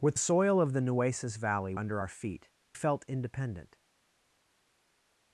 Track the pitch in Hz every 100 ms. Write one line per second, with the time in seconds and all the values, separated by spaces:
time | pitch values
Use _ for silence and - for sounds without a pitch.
0 | 147 - - 175 196 190 151 131 127 123
1 | 123 127 127 107 110 101 95 95 107 104
2 | 95 - 110 87 - _ _ - 156 143
3 | - 131 123 - 131 90 - _ _ _
4 | _ _ _ _ _ _ _ _ _ _
5 | _ _ _